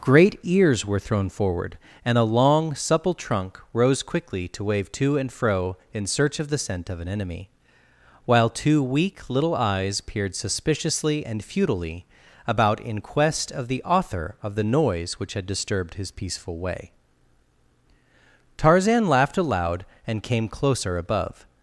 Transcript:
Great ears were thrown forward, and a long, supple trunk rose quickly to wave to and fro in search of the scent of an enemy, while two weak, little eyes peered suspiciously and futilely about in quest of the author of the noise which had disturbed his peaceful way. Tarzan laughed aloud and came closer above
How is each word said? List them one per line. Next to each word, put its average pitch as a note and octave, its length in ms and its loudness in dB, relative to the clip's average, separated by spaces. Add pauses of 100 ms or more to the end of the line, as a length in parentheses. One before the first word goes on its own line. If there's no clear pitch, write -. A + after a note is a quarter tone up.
Great D#3+ 420 6
ears F3 400 4
were G2+ 160 0
thrown G2 300 -2
forward, F#2 480 -2 (260)
and A#2+ 140 2
a A#2 60 6
long, C#3+ 500 4
supple E3 400 0
trunk F#2+ 460 -4 (120)
rose B2 300 4
quickly - 460 -4
to - 160 -10
wave G2+ 280 -2
to C#3 240 0
and C3+ 160 -2
fro F#2 460 -2 (160)
in G2+ 140 -4
search C#3+ 320 0
of D3+ 100 -6
the D3 80 -2
scent F2+ 320 -6
of F2+ 100 -8
an E2+ 80 -8
enemy, F#2 440 -6 (760)
while A#2 240 4
two D3+ 320 2
weak, C#3+ 480 0
little D3 240 0
eyes G2 480 0
peered G2 340 -4
suspiciously D3+ 880 -2
and A2 180 -6
futilely F2+ 640 -4 (420)
about A2 320 2
in G#2+ 220 -8
quest - 500 -2
of C#3 160 -8
the B2+ 160 -6
author G#2 580 -2
of G2+ 140 -8
the G#2+ 80 -2
noise G#2+ 560 0
which G2 140 -10
had G2 120 -6
disturbed F#2+ 500 -4
his F#2+ 180 -10
peaceful E2+ 460 -10
way. F2+ 320 -8 (1700)
Tarzan F#3+ 520 4
laughed C3+ 280 4
aloud F#2 480 0 (200)
and A2 180 -4
came A2+ 240 0
closer G#2 500 -2
above F2 480 -4 (180)